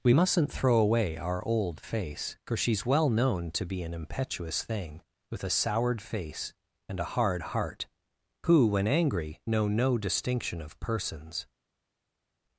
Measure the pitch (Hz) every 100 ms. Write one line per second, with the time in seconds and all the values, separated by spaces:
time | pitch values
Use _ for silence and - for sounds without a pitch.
0 | 123 135 180 - 147 - 127 117 107 117
1 | 92 78 85 90 - 113 95 76 - 113
2 | 82 76 - - - 110 - 107 120 143
3 | 151 110 131 92 85 - 87 92 85 82
4 | 80 - 131 - 82 - - 110 82 76
5 | _ _ _ 107 92 - 113 107 123 117
6 | - 107 80 - - _ _ _ - 95
7 | 85 - 110 90 - 117 85 - - _
8 | _ _ _ _ - 165 113 101 101 151
9 | 160 98 78 - - 110 104 104 131 120
10 | 98 - - 123 - 85 78 - - 113
11 | - 76 80 - - _ _ _ _ _
12 | _ _ _ _ _